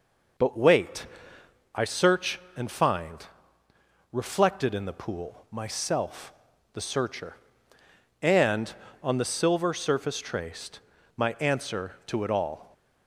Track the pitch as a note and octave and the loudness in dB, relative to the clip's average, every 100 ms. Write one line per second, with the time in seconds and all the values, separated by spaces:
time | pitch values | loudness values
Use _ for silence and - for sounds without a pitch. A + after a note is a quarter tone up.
0 | _ _ _ _ C3 A#2 C#3 D3+ F2 - | _ _ _ _ 0 6 6 6 4 -10
1 | - - - - - _ _ - A#2 - | -14 -18 -20 -20 -20 _ _ -4 -2 4
2 | F3+ F3+ - - - - A#2+ - D3+ F2+ | 4 4 -2 -8 -12 -8 -8 2 2 2
3 | D#2+ E2 - - _ _ _ _ _ _ | -4 -12 -18 -20 _ _ _ _ _ _
4 | _ B2 - - G3+ - B2+ G2+ G2 E2+ | _ -6 -4 2 2 4 -2 -2 -6 -8
5 | - F2 E2+ - _ A2 A2 - - D3+ | -8 -6 -8 -12 _ -10 -8 -6 -2 -2
6 | F2 - - _ _ _ _ - - C#3 | -2 -8 -18 _ _ _ _ -12 -4 -2
7 | A#2+ - E2+ - _ _ _ _ _ _ | -2 -6 -14 -16 _ _ _ _ _ _
8 | _ _ D3+ F#3+ A#2+ G#2+ A2+ - - - | _ _ 4 6 4 2 -4 -10 -20 -6
9 | C#3 B2+ A#2+ - E3+ F3 F3 D#3 - C3+ | -2 0 0 2 2 2 0 -2 0 0
10 | D3 - - F#2+ E2 - - - _ _ | -2 -6 -6 -6 -6 -12 -16 -18 _ _
11 | _ - A#2 A2+ D3 C3+ - G#2 F#2 - | _ -2 -2 0 0 0 -2 -6 -8 -12
12 | - A#2 G2+ G#2 D#2+ D#2 - _ _ _ | -6 -4 0 0 -2 -8 -16 _ _ _